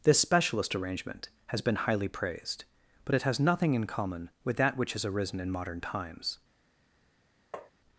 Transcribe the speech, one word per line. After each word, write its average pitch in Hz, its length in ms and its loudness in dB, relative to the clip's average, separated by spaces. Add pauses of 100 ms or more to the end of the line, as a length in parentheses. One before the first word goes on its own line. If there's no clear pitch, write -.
This 147 160 8
specialist - 540 2
arrangement - 560 -4 (180)
has 110 140 -2
been 113 140 2
highly 101 320 0
praised, - 580 -6 (400)
but 139 100 2
it 131 100 2
has 131 140 2
nothing 160 380 4
in 110 100 2
common 90 440 -4 (160)
with 120 100 0
that 131 220 2
which 123 160 -2
has - 120 -4
arisen 98 360 -2
in 92 100 -2
modern 90 300 -4
times. - 580 -8 (1600)